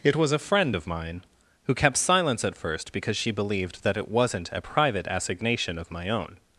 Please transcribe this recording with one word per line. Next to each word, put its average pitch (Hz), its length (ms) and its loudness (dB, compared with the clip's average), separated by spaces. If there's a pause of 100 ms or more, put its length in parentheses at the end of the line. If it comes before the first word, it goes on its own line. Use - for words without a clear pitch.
It 139 120 6
was 151 160 4
a 147 80 2
friend 180 360 2
of 87 140 -4
mine, 85 380 -6 (400)
who 135 100 0
kept 135 240 4
silence 175 460 2
at 101 120 -2
first - 360 -6
because 101 260 -2
she 117 140 -2
believed 101 500 -2
that 107 160 2
it - 100 -4
wasn't 110 440 0
a 90 100 -6
private 110 480 0
assignation 92 720 -2
of 82 120 -10
my 85 180 -6
own. 101 300 -4 (200)